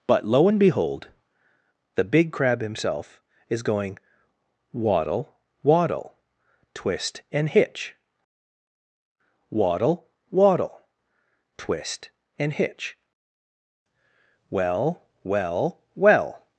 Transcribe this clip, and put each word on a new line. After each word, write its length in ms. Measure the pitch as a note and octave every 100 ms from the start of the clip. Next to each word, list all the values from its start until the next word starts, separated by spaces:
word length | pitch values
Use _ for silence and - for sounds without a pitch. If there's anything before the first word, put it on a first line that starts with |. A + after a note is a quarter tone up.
| -
But 180 | A2
lo 220 | G#2 B2
and 140 | F#3 G#3+
behold! 500 | G3 A2+ D#2+ C#2 - _ _ _ _ _ _ _ _
the 100 | -
Big 260 | F#2+ D3+ E3
Crab 300 | - C3 A#2
himself 600 | G#2+ A2 G2 D2 - _ _ _ _
is 140 | A#2
going 360 | A#2+ G#2 G2+ G2 _ _ _ _ _ _ _
waddle, 640 | B2 A2 F2+ D#2 G2 D3 _ _ _
waddle, 520 | C3+ E3 E3+ D2 - _ _ _ _ _ _
twist 500 | - G#2 F2 - - _
and 180 | D3 D#3
hitch! 460 | G#3+ - - - _ _ _ _ _ _ _ _ _ _ _ _ _ _ _ _
waddle, 560 | A2 F#2 F2 A#2+ F3+ _ _ _
waddle, 500 | F3+ G3 E3 F2+ - _ _ _ _ _ _ _ -
twist 540 | - E2 - - - _ _ -
and 160 | D3
hitch! 440 | D3 F3 - - - _ _ _ _ _ _ _ _ _ _ _ _ _ _ _
''Well, 500 | G2 F2+ F2+ C#3+ F3 _ _
well, 580 | - G2+ F2 F2 D3+ - _
well!' 500 | - G3+ D3+ D2+ - _